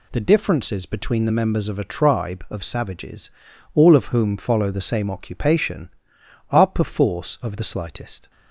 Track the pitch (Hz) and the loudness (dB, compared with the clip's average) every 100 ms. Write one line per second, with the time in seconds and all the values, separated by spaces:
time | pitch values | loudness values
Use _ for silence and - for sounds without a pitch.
0 | _ 120 107 214 - 156 - 101 - 107 | _ -6 2 2 4 0 0 -2 -6 -6
1 | - 113 110 113 113 107 104 101 101 - | -2 0 0 0 0 0 -2 -4 -8 0
2 | 151 107 85 90 - 104 - 123 104 90 | 2 2 -4 -10 -10 0 0 0 -4 -8
3 | - 98 - _ - - - - 165 147 | -12 -8 -8 _ -20 -20 -4 4 8 6
4 | - 123 107 101 - 113 101 98 - 113 | 4 0 0 -2 -2 0 0 -2 -2 -2
5 | 101 95 - - 147 160 - - - _ | -4 -8 -12 -4 0 0 -2 -8 -14 _
6 | _ _ _ - _ 147 190 - 156 - | _ _ _ -20 _ 4 4 2 -2 0
7 | 123 87 - - 117 92 110 - 85 - | 0 0 -2 -2 -8 -4 -2 -2 -8 -12
8 | - - _ _ _ | -12 -12 _ _ _